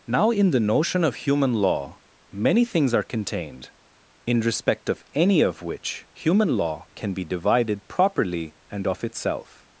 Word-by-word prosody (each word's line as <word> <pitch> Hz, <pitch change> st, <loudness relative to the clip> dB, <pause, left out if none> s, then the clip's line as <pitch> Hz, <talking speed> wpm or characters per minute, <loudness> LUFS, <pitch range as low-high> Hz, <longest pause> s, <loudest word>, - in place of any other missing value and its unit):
Now, 220 Hz, +2 st, +3 dB
in 205 Hz, -4 st, +4 dB
the 130 Hz, -, +3 dB
notion 155 Hz, +11 st, +2 dB
of 150 Hz, -6 st, +2 dB
human 140 Hz, 0 st, +1 dB
law, 95 Hz, -10 st, 0 dB, 0.3 s
many 165 Hz, -, +3 dB
things 165 Hz, -, +1 dB
are -, -, +3 dB
contained, 100 Hz, -, -6 dB, 0.6 s
in 120 Hz, -1 st, +2 dB
respect 115 Hz, 0 st, -1 dB
of -, -, -2 dB
any 170 Hz, +2 st, +4 dB
of 85 Hz, -1 st, +1 dB
which 85 Hz, -1 st, -6 dB
human 180 Hz, -, +2 dB
law 80 Hz, -3 st, -3 dB
can 100 Hz, -3 st, -4 dB
be 95 Hz, -1 st, -5 dB
divided 100 Hz, +4 st, 0 dB
properly 90 Hz, -, 0 dB, 0.2 s
and 100 Hz, -1 st, -4 dB
of -, -, -2 dB
itself. -, -, -5 dB
115 Hz, 160 wpm, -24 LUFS, -, 0.6 s, in